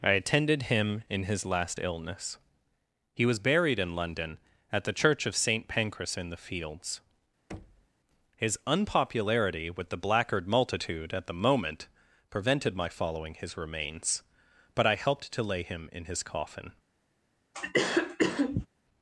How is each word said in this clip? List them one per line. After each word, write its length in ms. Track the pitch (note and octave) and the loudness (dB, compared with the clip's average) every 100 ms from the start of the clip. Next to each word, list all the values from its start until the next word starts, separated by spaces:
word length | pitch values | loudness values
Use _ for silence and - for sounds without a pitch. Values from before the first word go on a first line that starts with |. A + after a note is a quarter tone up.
I 80 | F#2+ | 6
attended 520 | G2 - D3 D3+ D3+ | 4 4 4 4 2
him 400 | B2 A2+ G#2 G#2 - | 4 4 4 0 -2
in 140 | G2 | -2
his 200 | F#2+ G2+ | 0 0
last 340 | F#2+ F2+ F2 - | 0 0 0 -2
illness. 600 | F2+ E2+ D#2+ E2+ - - _ _ _ _ _ _ _ | -4 -4 -6 -8 -10 -12 _ _ _ _ _ _ _
He 120 | - | 0
was 120 | A#2+ A2+ | 2 4
buried 420 | A2+ D#3+ E3 G#2+ | 2 4 4 2
in 180 | F2+ E2+ | 0 -2
London, 400 | E2+ E2 D#2+ D#2 _ _ _ | -4 -4 -6 -8 _ _ _
at 140 | G2+ | -2
the 80 | - | -2
church 320 | - D#3 C#3+ | 2 4 4
of 100 | A#2+ | -2
Saint 320 | - - A2 - | 0 2 0 0
Pancras 480 | - A2 - E2+ | 0 0 -4 -6
in 140 | - F2 | -6 -6
the 80 | E2+ | -8
Fields. 640 | - F2+ D#2 D#2 - - _ _ _ _ _ - - _ _ _ _ _ _ | -8 -6 -6 -8 -10 -12 _ _ _ _ _ -14 -14 _ _ _ _ _ _
His 220 | _ A2+ - - | _ -2 -2 0
unpopularity 1040 | E3 G#3 E3+ C3+ A#2 G2+ A#2 G2 E2 E2 | 0 2 2 2 0 2 2 2 0 -6
with 220 | F2 F2 | -6 -6
the 60 | F#2+ | -4
blackguard 500 | G2 A2 A#2+ G#2 F2+ | 2 2 4 -2 2
multitude 680 | A#2 B2+ F2+ - D#2+ D#2+ | 2 2 -2 -4 -6 -4
at 140 | - - | -6 -6
the 60 | |
moment 540 | E2+ A#2 C#3 D#2+ D2+ - _ _ _ _ | 0 2 2 -2 -8 -16 _ _ _ _
prevented 440 | G#2+ G2+ C#3+ C3 | -2 0 2 0
my 140 | F#2 E2+ | -2 -4
following 460 | - E2+ D#2+ D#2 | -2 -2 -2 -8
his 200 | D#2 F2 | -10 -10
remains, 680 | - D#2+ D#2+ D2 D#2+ - - _ _ _ _ _ | -8 -8 -6 -6 -6 -4 -4 _ _ _ _ _
but 120 | - A2 | 2 2
I 80 | |
helped 360 | G#2 - C#3 - | 4 0 0 -4
to 120 | - | -6
lay 200 | G#2+ F#2 | -2 -2
him 260 | E2+ F2 D#2+ | -4 -8 -8
in 120 | F2 | -12
his 160 | E2+ F2 | -6 -6
coffin." 520 | - D#2 D2 - - _ _ _ _ _ _ _ _ - - - - - - - - - C#4 - - _ _ _ | -4 -6 -6 -8 -14 _ _ _ _ _ _ _ _ -10 -2 0 4 2 0 2 2 4 0 0 -4 _ _ _